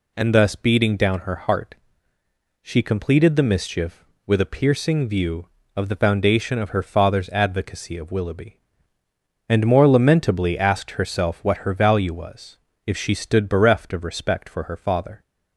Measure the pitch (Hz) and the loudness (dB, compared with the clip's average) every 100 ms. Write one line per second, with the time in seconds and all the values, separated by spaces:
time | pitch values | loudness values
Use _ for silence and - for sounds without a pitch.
0 | _ - 110 110 104 - 120 113 110 101 | _ -4 2 4 2 0 0 2 2 2
1 | 98 95 95 90 - 101 - - _ _ | 0 0 -6 -6 -2 -4 -4 -20 _ _
2 | _ _ _ _ _ _ - 123 - 107 | _ _ _ _ _ _ -2 -2 0 -4
3 | - 143 165 151 131 92 - - 82 _ | 2 4 4 2 0 0 -2 -6 -6 _
4 | _ _ - 98 98 - 135 143 - 156 | _ _ -2 0 0 0 -2 0 -2 -2
5 | 123 101 85 82 - _ _ - 101 107 | -2 -2 -2 -6 -12 _ _ -8 -6 0
6 | 110 101 101 110 - 123 104 98 - 104 | 2 2 2 2 -2 -6 -4 -4 -2 2
7 | 98 98 90 101 101 92 - - - 85 | 2 0 -4 -2 -2 -2 -8 -14 -12 -12
8 | 90 95 87 82 101 _ _ _ _ _ | -6 -6 -6 -10 -16 _ _ _ _ _
9 | _ _ _ _ - 113 110 127 147 127 | _ _ _ _ -2 0 4 6 6 6
10 | 127 165 - 90 87 87 98 95 - - | 6 4 2 -2 -2 0 0 0 -6 -6
11 | 95 - 85 - 101 95 98 95 107 107 | -6 -2 -4 -2 -4 -2 -4 0 2 2
12 | 92 85 82 - - _ _ _ - - | 0 -6 -14 -18 -20 _ _ _ -8 -6
13 | - 101 - 113 101 98 110 107 - 90 | -4 -4 0 0 2 2 4 2 -4 -8
14 | 82 - - 87 - - 80 85 - 90 | -8 -8 -4 -6 -6 -10 -10 -8 -4 -4
15 | 92 101 _ _ _ | -6 -18 _ _ _